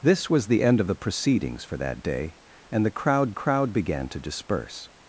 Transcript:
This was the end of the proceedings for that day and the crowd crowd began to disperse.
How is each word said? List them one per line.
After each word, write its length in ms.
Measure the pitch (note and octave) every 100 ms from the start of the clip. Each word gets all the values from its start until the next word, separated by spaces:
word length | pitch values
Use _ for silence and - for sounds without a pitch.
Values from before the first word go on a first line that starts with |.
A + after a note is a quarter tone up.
This 280 | C#3 F#3 -
was 160 | D#3 G#2
the 160 | A#2
end 160 | A#2+ A#2+
of 80 | F#2
the 100 | F#2+
proceedings 680 | A2+ - C#3 B2+ C2 A#1+ -
for 100 | C2+
that 260 | C2+ A#1+
day 380 | E2 B1+ D#2+ - - - -
and 140 | A2+ G#2+
the 40 |
crowd 420 | - D3+ C#3 C3+
crowd 420 | G2 - C#3 C3+
began 360 | G2+ D#2+ D2+ C2
to 120 | -
disperse. 680 | C#2+ - - E2+ G#1+ - - -